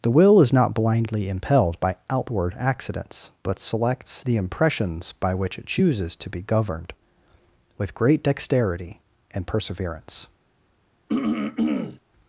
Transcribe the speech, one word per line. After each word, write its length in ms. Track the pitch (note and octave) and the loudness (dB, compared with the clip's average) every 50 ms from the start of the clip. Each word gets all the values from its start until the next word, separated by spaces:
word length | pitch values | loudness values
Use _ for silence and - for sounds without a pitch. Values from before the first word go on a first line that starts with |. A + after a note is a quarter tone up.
| - | 0
The 80 | A#2+ | 4
will 300 | A#2 D3 F#3 G3+ G#3+ G3+ | 6 6 8 8 8 8
is 100 | D3 A#2+ | 8 6
not 220 | C#3 B2+ A#2 G#2 G#2 | 6 4 4 4 2
blindly 560 | A2+ A2+ A2+ A2 A2+ A#2 A2 A2 G#2+ G2+ F#2+ | 0 2 2 2 2 0 0 -2 -4 -2 -2
impelled 500 | F#2+ F#2 - - C#3 C3+ G2 E2+ E2+ - | -4 -4 0 2 4 4 4 2 0 0
by 160 | - F#2 F#2 _ _ - | -2 -2 -2 _ _ -4
outward 460 | C3+ C3 - - A#2+ G2+ F2 F2+ - | -4 -4 -2 -2 -2 -2 -2 -2 -4
accidents, 720 | - B2 C3 C3 - - - F2 E2+ - - - - - - _ _ _ | -2 -2 -2 -2 -2 -6 -8 -8 -8 -8 -8 -10 -10 -10 -12 _ _ _
but 160 | G2 G2 - | -4 -4 -2
selects 640 | - - - G#2+ A#2 A#2+ C3 - - - - - - | -2 -2 0 0 0 0 -2 -2 -6 -10 -10 -6 -2
the 120 | B2+ A#2+ | 0 0
impressions 800 | G#2+ F#2 F2+ - - D#3+ D#3+ - - G#2+ F2+ E2 E2 - - - _ | 0 0 -4 0 0 0 0 2 0 -2 -4 -4 -6 -8 -10 -6 _
by 160 | - F#2 F#2 | -2 -2 0
which 240 | F#2 G2 F#2 - - | 0 -2 -4 -6 -10
it 80 | - | -8
chooses 480 | - - - F#3+ F3+ C3+ G2+ F2+ E2 - | -6 0 2 2 2 2 0 -2 -6 -6
to 140 | _ - G2 | _ -10 -10
be 120 | - F2 | -10 -10
governed, 520 | G2 - A2 A2 A2 - D#2+ E2 E2+ - - _ _ _ _ _ _ _ _ _ _ _ _ _ _ _ _ | -4 0 0 0 2 0 -4 -8 -8 -14 -18 _ _ _ _ _ _ _ _ _ _ _ _ _ _ _ _
with 160 | - G#2 - - | -6 -6 -6 -2
great 300 | - A2+ C3 D#3 D3 - | 0 2 4 4 4 2
dexterity 760 | D3 C3+ - - - C#3 B2+ A#2 G2 F2 E2+ F2 E2+ - _ _ _ _ _ _ _ | -2 -2 -2 -2 0 0 0 0 0 -2 -4 -8 -14 -14 _ _ _ _ _ _ _
and 140 | - G2 F2 | -8 -8 -6
perseverance. 840 | - - A2 - - F#2 - F#2+ F2 D#2+ D#2 _ - - - - _ _ _ _ _ _ _ _ _ _ _ _ _ _ _ _ _ - - C4 - - - - - - - - D2+ C#2+ B1 - C2 C2 - _ _ _ _ _ | -2 -2 -2 -2 -4 -6 -6 -6 -6 -6 -10 _ -10 -10 -10 -10 _ _ _ _ _ _ _ _ _ _ _ _ _ _ _ _ _ -4 -2 -2 -2 -2 -2 -4 -6 -2 -2 0 0 0 -2 -4 -8 -12 -16 _ _ _ _ _